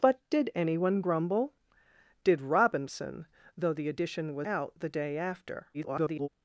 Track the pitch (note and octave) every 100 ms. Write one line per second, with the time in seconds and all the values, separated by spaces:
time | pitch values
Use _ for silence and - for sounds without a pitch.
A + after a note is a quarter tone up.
0 | C4 C4 _ D4+ A#3+ F3 E3 E3 F#3 G3
1 | F3+ E3 F3 G3+ C#4 _ _ _ _ _
2 | _ _ - D#3+ C3+ E3+ A#3 D3 C#3 -
3 | C#3 C3 D#3+ _ - - E3+ D3+ D3 D3
4 | E3+ - D#3 C#3+ F3+ F#3+ C#3+ _ E3 D3+
5 | D3 D3 F3+ F3+ - - - D3 D3+ C#3
6 | D#3 D#3 C#3+ _